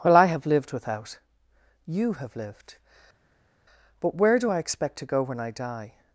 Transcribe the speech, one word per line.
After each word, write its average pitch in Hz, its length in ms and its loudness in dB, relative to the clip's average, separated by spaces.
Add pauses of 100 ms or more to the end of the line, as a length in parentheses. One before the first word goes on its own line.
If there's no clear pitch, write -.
Well, 175 140 8
I 180 80 10
have 165 220 -2
lived 147 260 2
without" - 460 -8 (680)
"You 208 280 -2
have 131 220 -10
lived, - 440 -14 (1200)
but" 170 160 -2
where 214 240 2
do 233 100 -2
I 185 100 0
expect - 420 -6
to 139 60 -12
go 135 160 0
when 127 160 -6
I 117 120 -8
die? 117 460 -10 (180)